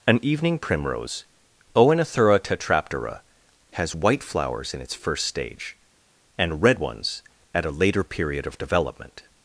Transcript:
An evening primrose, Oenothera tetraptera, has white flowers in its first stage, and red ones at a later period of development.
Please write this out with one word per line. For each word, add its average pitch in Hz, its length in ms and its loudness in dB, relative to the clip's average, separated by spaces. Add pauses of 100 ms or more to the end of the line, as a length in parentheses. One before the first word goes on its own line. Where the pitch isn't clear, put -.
An 117 160 4
evening 151 340 0
primrose, 67 680 -4 (500)
Oenothera 120 640 6
tetraptera, 78 800 -2 (520)
has - 220 -4
white 101 300 2
flowers 65 500 -6
in 67 80 -10
its - 140 -12
first - 300 -4
stage, - 520 -8 (600)
and 82 240 -2
red 117 180 4
ones 62 440 -6 (320)
at 82 120 0
a 80 60 -4
later 92 320 2
period 71 440 -4
of - 100 -10
development. - 640 -2 (220)